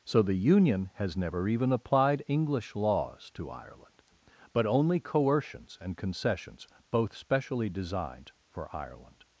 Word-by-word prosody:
So 115 - +4
the 100 -2 0
Union 120 - +4
has 100 -5 -4
never 90 0 -3
even 120 +4 +1
applied 135 +3 +3
English 145 -5 -1
laws 105 0 -1
to - - -10
Ireland, - - -17 0.5
but 115 -1 +2
only 150 +10 +3
coercions 150 -3 -1
and 90 0 -8
concessions 90 0 -4 0.2
both 115 -2 0
specially 130 -4 -2
designed 85 -8 -7 0.2
for - - -11
Ireland. - - -13
115 Hz, 135 wpm, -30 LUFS, 95-140 Hz, 0.5 s, So